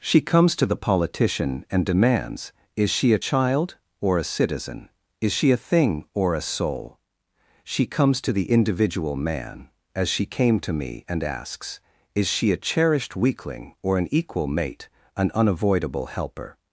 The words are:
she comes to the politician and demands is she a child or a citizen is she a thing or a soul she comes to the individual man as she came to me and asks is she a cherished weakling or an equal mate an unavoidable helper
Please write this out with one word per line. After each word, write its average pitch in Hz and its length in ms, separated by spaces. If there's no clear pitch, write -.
she - 160
comes 170 360
to - 100
the 95 160
politician 85 880
and 92 160
demands 90 640
is 104 140
she 120 240
a 101 60
child 135 600
or 95 160
a 80 60
citizen 65 680
is 107 120
she 139 180
a 123 60
thing 120 480
or 92 200
a 78 60
soul 67 560
she - 200
comes 135 360
to - 100
the 98 180
individual 95 680
man 65 520
as 92 120
she - 160
came 117 360
to 90 120
me 64 360
and 82 160
asks - 560
is 104 140
she 107 240
a 85 100
cherished 160 540
weakling 71 680
or 95 160
an 90 140
equal 110 340
mate 71 400
an 98 180
unavoidable 90 720
helper - 520